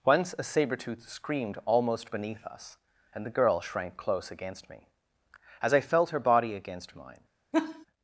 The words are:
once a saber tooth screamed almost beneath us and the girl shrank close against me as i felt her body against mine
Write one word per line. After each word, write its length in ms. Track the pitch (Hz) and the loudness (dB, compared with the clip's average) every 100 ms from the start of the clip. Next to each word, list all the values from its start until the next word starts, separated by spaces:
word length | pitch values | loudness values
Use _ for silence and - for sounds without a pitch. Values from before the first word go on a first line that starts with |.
once 300 | - 156 185 - | 6 4 2 -6
a 40 | |
saber 320 | 139 156 143 | -2 0 0
tooth 320 | 123 - 113 - | -2 -6 -10 -12
screamed 520 | - - 147 110 98 | -14 -6 -4 -4 -6
almost 480 | - 117 120 113 - | 0 2 2 -4 -6
beneath 360 | 104 104 107 | -6 -6 -8
us 320 | - - - - _ _ _ | -12 -14 -18 -20 _ _ _
and 120 | 107 | -10
the 100 | 113 | -6
girl 240 | 120 117 87 | 2 4 4
shrank 380 | - 101 90 - | -2 -6 -6 -6
close 340 | - 95 - | -2 -2 -4
against 380 | 87 92 95 - | -12 -10 -12 -16
me 180 | - _ _ _ _ _ - _ - | -20 _ _ _ _ _ -20 _ -4
as 120 | 117 | 4
i 80 | 139 | 4
felt 300 | - 165 170 | 4 2 2
her 100 | 151 | 0
body 340 | 120 117 117 | 4 4 4
against 400 | 101 95 90 - | -6 -10 -12 -14
mine 240 | 78 65 - _ _ _ 311 - - - _ | -18 -20 -20 _ _ _ 0 0 -12 -20 _